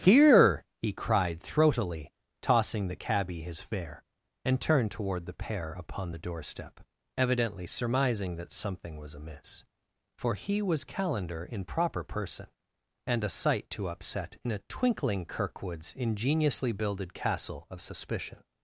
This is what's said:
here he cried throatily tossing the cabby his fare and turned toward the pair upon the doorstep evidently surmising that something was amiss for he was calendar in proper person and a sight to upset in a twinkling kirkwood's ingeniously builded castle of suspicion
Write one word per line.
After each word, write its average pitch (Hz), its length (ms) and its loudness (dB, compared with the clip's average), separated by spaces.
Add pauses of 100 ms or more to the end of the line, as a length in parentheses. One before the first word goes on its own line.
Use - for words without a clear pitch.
here 208 640 8 (140)
he 104 140 -2
cried 90 460 0
throatily 98 720 2 (300)
tossing 110 460 2
the - 80 -4
cabby 92 480 -2
his 82 180 -6
fare 85 420 -8 (400)
and 131 160 2
turned 131 300 2
toward 92 380 -4
the 90 140 -10
pair 82 320 -4
upon 90 420 -6
the 85 80 -8
doorstep 80 600 -8 (360)
evidently 117 500 0
surmising 117 680 0
that 85 160 -8
something 85 460 -4
was 73 180 -10
amiss 76 480 -12 (520)
for 117 200 0
he 202 260 -2
was 175 220 0
calendar 92 600 -2
in 101 200 -4
proper 156 420 -2
person - 440 -6 (600)
and 120 160 0
a 104 60 0
sight - 400 2
to 101 180 -4
upset - 560 -4
in 120 80 -2
a 104 80 -2
twinkling 113 640 0
kirkwood's 85 720 -4
ingeniously 127 800 2
builded 101 400 -2
castle - 560 -2
of 92 120 -10
suspicion - 640 -6 (200)